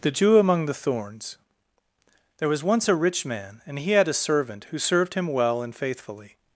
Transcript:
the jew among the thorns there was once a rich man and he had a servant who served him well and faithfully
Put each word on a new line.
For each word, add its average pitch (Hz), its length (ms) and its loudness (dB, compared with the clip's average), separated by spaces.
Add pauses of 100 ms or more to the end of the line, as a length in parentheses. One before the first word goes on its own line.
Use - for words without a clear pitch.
the 156 80 0
jew 208 300 6
among 180 260 2
the 143 80 -4
thorns 110 640 -6 (1000)
there 156 100 -2
was 147 140 -2
once 226 240 0
a 202 80 4
rich 175 280 0
man 107 440 -10
and 143 100 -10
he 151 140 -4
had 202 160 6
a 156 80 -2
servant 123 560 -2
who 156 80 -6
served 180 340 0
him 180 140 -4
well 120 340 0
and 120 140 -10
faithfully 107 640 -8 (180)